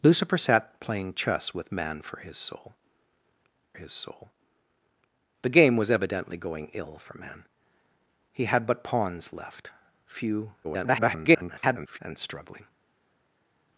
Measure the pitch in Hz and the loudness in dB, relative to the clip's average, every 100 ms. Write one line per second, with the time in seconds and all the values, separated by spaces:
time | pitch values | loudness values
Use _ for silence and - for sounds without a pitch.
0 | 151 170 190 180 - 113 - _ - 107 | 8 6 2 0 4 4 4 _ -6 -4
1 | 95 92 - 85 - 87 - 95 78 78 | -4 -4 -2 -2 -4 -8 -6 -4 -4 -6
2 | - - 82 76 - - - _ _ _ | -12 -14 -14 -12 -12 -12 -18 _ _ _
3 | _ _ _ _ _ _ _ - 80 - | _ _ _ _ _ _ _ -20 -16 -14
4 | - - - _ _ _ _ _ _ _ | -14 -16 -20 _ _ _ _ _ _ _
5 | _ _ _ _ 123 151 147 117 104 110 | _ _ _ _ 4 8 8 6 4 2
6 | 92 95 - 87 90 80 76 - 76 76 | 2 -2 -6 -8 -6 -6 -8 -10 -12 -14
7 | - - 87 - - _ _ _ _ _ | -18 -18 -16 -18 -20 _ _ _ _ _
8 | _ _ _ - 113 120 113 120 - 120 | _ _ _ -4 2 2 2 -2 0 0
9 | 98 85 - 85 - - - - _ _ | 0 -4 -8 -10 -14 -16 -20 -20 _ _
10 | _ - 113 107 107 - 82 90 90 127 | _ -6 -4 -2 -6 -10 -6 -4 0 2
11 | 113 160 - 165 87 - 135 120 73 - | 2 0 4 4 4 -2 0 0 -8 -12
12 | - 73 - 76 - - - _ _ _ | -12 -10 -10 -12 -14 -20 -20 _ _ _
13 | _ _ _ _ _ _ _ | _ _ _ _ _ _ _